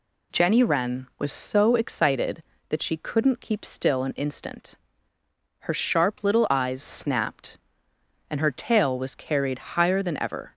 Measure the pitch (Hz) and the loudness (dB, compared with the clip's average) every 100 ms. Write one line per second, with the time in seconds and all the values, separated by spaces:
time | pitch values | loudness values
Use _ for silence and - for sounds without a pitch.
0 | _ _ _ - 175 226 226 139 123 127 | _ _ _ 0 2 4 4 2 0 -4
1 | 131 _ 143 - - 208 214 240 233 - | -8 _ -6 -4 0 2 4 2 0 0
2 | 156 131 92 - _ _ _ 160 - 160 | 2 2 -2 -4 _ _ _ -4 -2 -4
3 | - 226 262 247 - 208 - - 160 131 | -2 0 2 0 -4 -4 -2 0 0 0
4 | 131 - 147 - - - - - _ _ | -2 -2 -4 -4 -8 -10 -16 -20 _ _
5 | _ _ _ _ _ _ - 151 - 170 | _ _ _ _ _ _ -6 -4 0 4
6 | 185 - 196 220 233 135 127 131 - - | 2 2 2 2 4 2 0 -2 -2 -2
7 | 147 123 110 - - - _ _ _ _ | 0 0 0 -6 -14 -14 _ _ _ _
8 | _ _ _ 143 151 - - 233 143 127 | _ _ _ 0 0 -2 0 2 2 0
9 | 131 - - 147 139 127 - - 175 190 | -4 -8 -2 0 0 -4 -6 0 2 2
10 | 180 156 113 73 53 | -2 -2 -4 -6 -10